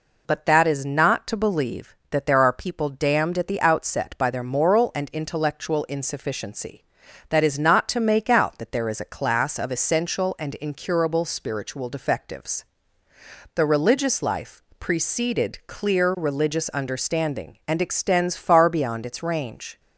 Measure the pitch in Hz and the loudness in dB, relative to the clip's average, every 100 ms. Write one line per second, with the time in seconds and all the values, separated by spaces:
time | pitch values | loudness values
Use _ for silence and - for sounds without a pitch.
0 | _ _ - 151 - 160 165 139 139 143 | _ _ -4 -2 4 6 6 0 -2 2
1 | 165 220 - 214 214 170 123 98 - _ | 4 2 -4 -2 0 0 -2 -6 -12 _
2 | _ 143 - 135 131 - 185 - 147 135 | _ -4 2 6 6 2 -10 -4 -6 0
3 | 143 151 160 180 175 202 165 160 - 127 | 0 2 0 -2 -2 2 2 2 0 -4
4 | 92 - 127 127 123 139 165 214 240 147 | -6 -2 -2 -2 -4 2 4 4 2 -2
5 | 143 147 156 165 151 - - 151 - 139 | -6 -6 -6 -2 -2 -2 -4 -2 -2 -6
6 | 135 139 - 131 101 - - - _ _ | -6 -6 -6 -6 -8 -10 -12 -14 _ _
7 | - - _ 156 156 139 156 196 - 240 | -20 -20 _ 2 2 2 4 4 2 -2
8 | 220 214 220 233 113 - 117 123 113 107 | 2 2 4 2 2 -4 -6 -2 -2 -4
9 | - - 131 117 139 - 127 123 - 160 | -8 -4 0 2 0 -2 -4 -2 0 0
10 | 170 - 185 - 147 139 151 143 - 170 | 0 -2 -2 -2 -8 -6 -8 -8 -2 0
11 | 160 165 165 - 127 107 95 143 123 135 | 2 0 -2 -6 -4 -6 -6 -8 -8 -6
12 | - 120 - 69 - - - _ _ _ | -2 -2 -4 -12 -8 -10 -10 _ _ _
13 | _ _ - - - - 151 147 165 277 | _ _ -20 -20 -8 0 2 4 4 2
14 | 277 - 127 92 - - _ _ - 165 | 0 -2 -2 -4 -6 -18 _ _ -4 -2
15 | - - 240 190 104 - - - 208 185 | -2 -4 -2 0 -2 -4 -18 -6 0 2
16 | 180 185 156 139 151 160 - 143 131 131 | 2 2 -2 0 0 0 -4 -6 -4 -6
17 | - 160 160 123 82 - - 165 180 - | -2 -2 -2 -4 -8 -12 -4 -2 -2 -4
18 | - 180 175 - - 165 165 165 127 113 | 0 2 0 -4 4 6 6 2 -2 -4
19 | 120 - 170 165 123 113 - - _ | -8 -8 -4 -4 -6 -10 -16 -18 _